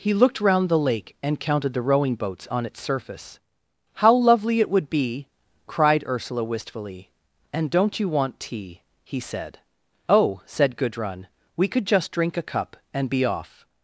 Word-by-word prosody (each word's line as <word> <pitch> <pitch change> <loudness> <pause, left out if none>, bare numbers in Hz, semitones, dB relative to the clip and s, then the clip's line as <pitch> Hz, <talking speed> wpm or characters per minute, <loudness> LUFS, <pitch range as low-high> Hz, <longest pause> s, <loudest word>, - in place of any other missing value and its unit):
He 210 0 +1
looked 245 +1 +4
round 185 -2 +4
the 165 -2 +3
lake 120 - -2
and 145 +1 -2
counted 150 -4 0
the 125 - -2
rowing 140 -1 +2
boats 100 -4 -7
on 120 -1 -3
its - - -11
surface. 135 -4 -6 0.6
"How 220 +2 +8
lovely 235 -2 +5
it - - +1
would 190 -7 +1
be!" 135 -2 -2 0.4
cried 150 -1 +3
Ursula 125 -1 -3
wistfully. 105 -4 -8 0.4
"And 155 0 -2
don't 195 +5 +2
you 205 - 0
want 140 -5 -1
tea?" 95 -7 -10 0.2
he - - -6
said. - - -9 0.5
"Oh," 95 -1 +4
said 135 -5 +1
Gudrun, 110 -7 -4 0.3
"we 185 +3 +3
could 255 0 -1
just 195 -4 +2
drink 170 0 -1
a - - 0
cup, - - -5 0.2
and 135 -2 -2
be 130 -1 +1
off." - - -6
140 Hz, 175 wpm, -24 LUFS, 120-185 Hz, 0.6 s, How